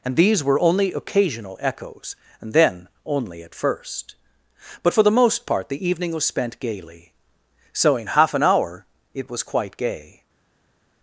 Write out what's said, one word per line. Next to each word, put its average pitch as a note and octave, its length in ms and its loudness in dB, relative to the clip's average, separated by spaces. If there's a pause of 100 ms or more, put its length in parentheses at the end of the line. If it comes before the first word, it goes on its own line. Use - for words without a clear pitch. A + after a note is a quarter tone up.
And B2+ 120 -4
these F3+ 280 4
were C#3 160 2
only F3+ 340 2
occasional A#2+ 680 -2
echoes, - 540 -6 (240)
and A2 140 -10
then A2 340 2 (180)
only G#2+ 380 -4
at E2+ 120 -18
first. - 600 -6 (680)
But F3 100 2
for A3 120 2
the G#3 80 6
most A#3+ 340 2
part G2 240 -2
the E3+ 180 -4
evening E3+ 260 -2
was D#3 120 -4
spent A#2+ 340 -4
gaily E2+ 540 -8 (600)
so; D3 220 4
in A2+ 120 -6
half D#3 260 4
an C#3 100 0
hour G2+ 420 0 (280)
it C3 160 -8
was B2 140 -6
quite G#2+ 340 -4
gay. F2+ 460 -6 (800)